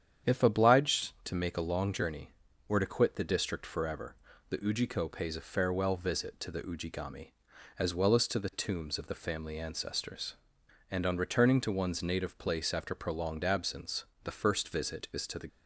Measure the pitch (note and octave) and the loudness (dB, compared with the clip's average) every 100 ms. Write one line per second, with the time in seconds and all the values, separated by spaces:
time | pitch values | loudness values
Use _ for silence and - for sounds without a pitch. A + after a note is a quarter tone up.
0 | _ _ - B2+ A#2+ G#2+ A2+ C3 D3 - | _ _ 0 4 4 8 8 8 6 -2
1 | - - - F2+ F2 E2+ E2 F2 G2+ G2 | -2 -10 -4 -2 0 -2 0 0 0 0
2 | E2+ D2+ - - _ _ - G#2 F#2+ - | -4 -4 -12 -20 _ _ 0 0 0 4
3 | A#2+ - E2+ F2+ - E2 - - D#2+ D2+ | 4 4 0 0 0 -6 -6 -4 -4 -4
4 | - - - - _ - G#2 A2 A#2+ G2+ | -10 -14 -20 -20 _ -2 0 0 0 0
5 | E2 - E2+ D#2+ - - F#2 F2+ F#2+ F#2 | -2 -2 -4 -4 -4 0 2 2 0 0
6 | F2+ D#2+ - - - E2+ - E2+ E2+ - | 0 -2 -4 -10 -8 -6 -6 -6 -6 -6
7 | D2 C#2 - _ _ - - - F#2 E2+ | -8 -10 -16 _ _ -20 -20 -4 -2 2
8 | G2 A#2 - A2+ F#2+ - - F2+ D2+ - | 4 4 2 -2 -4 -4 -4 -4 -4 -8
9 | D2+ - - D#2+ D#2 D#2 D#2+ D#2 - - | -8 -8 -6 -6 -6 -6 -6 -6 -6 -6
10 | - - - - _ _ _ - _ F#2 | -8 -10 -12 -12 _ _ _ -20 _ -2
11 | F2+ F2+ F2+ - A#2+ C3 A2+ F#2+ F2+ E2+ | 0 0 0 6 6 6 2 0 0 0
12 | E2+ F#2 F2+ - F#2 E2 - E2 - - | 0 0 -2 -4 -2 -2 -2 -4 -4 -6
13 | - D#2+ E2 D#2 F2 G2 - C2+ - - | -4 -2 -2 -2 0 0 -2 -8 -8 -10
14 | - _ - - G#2+ G2 - D#3+ - - | -12 _ -12 0 2 2 -2 -4 -4 -6
15 | - - - - D2+ _ | -8 -8 -6 -8 -10 _